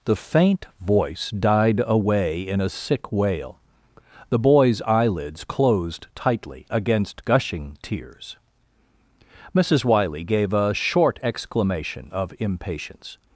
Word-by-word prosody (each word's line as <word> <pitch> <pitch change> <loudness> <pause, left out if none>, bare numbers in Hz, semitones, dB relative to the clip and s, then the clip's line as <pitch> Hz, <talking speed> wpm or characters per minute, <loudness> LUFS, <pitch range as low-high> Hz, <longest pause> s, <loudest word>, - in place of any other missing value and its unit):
The 110 -3 +2
faint 180 - +2 0.2
voice 100 +3 0
died 110 +2 +3
away 105 -6 +1
in 95 +1 -3
a 95 0 0
sick - - -4
wail. 100 -4 -2 0.7
The 120 - +2
boy's 135 -3 +5
eyelids 95 -8 0
closed 95 -6 0
tightly - - -3
against 110 -3 -1
gushing 75 -3 0
tears. - - -10 1.2
Missus 175 -8 +3
Wiley 100 -10 +2
gave 105 +2 0
a 105 0 +2
short - - +2
exclamation 90 - -3
of 95 -2 -5
impatience. 90 -6 -7
105 Hz, 110 wpm, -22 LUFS, 90-115 Hz, 1.2 s, boy's